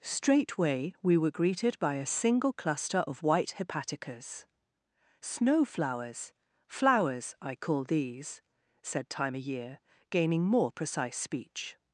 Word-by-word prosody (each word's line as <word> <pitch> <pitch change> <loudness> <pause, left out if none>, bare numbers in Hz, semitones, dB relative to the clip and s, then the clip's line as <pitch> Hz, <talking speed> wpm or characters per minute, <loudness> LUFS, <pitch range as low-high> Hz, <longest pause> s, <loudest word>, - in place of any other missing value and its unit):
Straightway 190 - +2
we 175 -2 +6
were 160 -1 +4
greeted 180 +9 +1
by 145 - 0
a 140 0 -5
single 250 - +3
cluster 165 +1 -1
of 135 -2 -9
white 155 +2 +2
Hepaticas. 150 -7 -7 0.8
"Snow 285 +5 +3
Flowers 125 - -5 0.4
Flowers, 200 - +3
I 135 -2 -7
call 150 -5 -1
these," 135 -2 -3 0.4
said - - -5
Time 135 -1 -3
o' 130 0 -7
Year, 130 0 -7 0.3
gaining 165 -2 +3
more 235 +6 +3
precise 130 -6 -4
speech. - - -6
155 Hz, 125 wpm, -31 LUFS, 135-190 Hz, 0.8 s, we